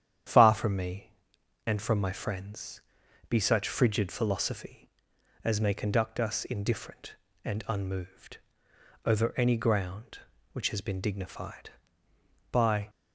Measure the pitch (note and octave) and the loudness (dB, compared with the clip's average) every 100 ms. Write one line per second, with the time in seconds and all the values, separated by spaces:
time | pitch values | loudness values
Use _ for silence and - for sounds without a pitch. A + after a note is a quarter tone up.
0 | _ _ - C3 A2 G#2 G#2+ F#2+ F2+ F#2+ | _ _ 4 8 8 10 8 8 0 -8
1 | - _ _ _ _ _ - G#2+ - G#2 | -14 _ _ _ _ _ -4 -2 0 0
2 | G2 F#2+ - F#2+ G2 G#2 - - _ _ | 0 -4 -6 -6 -8 -14 -14 -16 _ _
3 | _ _ - A#2 - A2 - - A#2+ G#2 | _ _ -2 -2 2 0 0 0 0 2
4 | G2 - G#2+ F#2+ - A#2+ - - _ _ | -4 -2 -2 -2 -4 -8 -12 -20 _ _
5 | _ _ _ _ A2+ G#2 G#2 G2+ G#2 A2+ | _ _ _ _ -4 0 0 0 0 0
6 | A2 - A2 - - G#2 G#2 A2+ - - | -2 -4 -4 -6 -6 -4 -2 -4 -6 -18
7 | - - _ _ - G#2 - G2+ F#2+ F#2+ | -20 -20 _ _ -8 -6 -4 -4 -4 -6
8 | F2+ - - - _ _ _ _ - _ | -8 -18 -20 -20 _ _ _ _ -20 _
9 | - G#2 A#2 - B2 A#2 A#2 G#2 F#2 G2 | -2 0 0 0 0 0 0 0 -2 -10
10 | - - - _ _ - - G2+ - F#2+ | -14 -20 -20 _ _ -8 -6 -6 -4 -4
11 | G2+ G2 F#2 - F#2 - - - _ _ | -4 -4 -8 -10 -12 -14 -20 -20 _ _
12 | _ _ _ _ _ B2 A#2 G#2 G2+ _ | _ _ _ _ _ 0 0 0 -6 _
13 | _ | _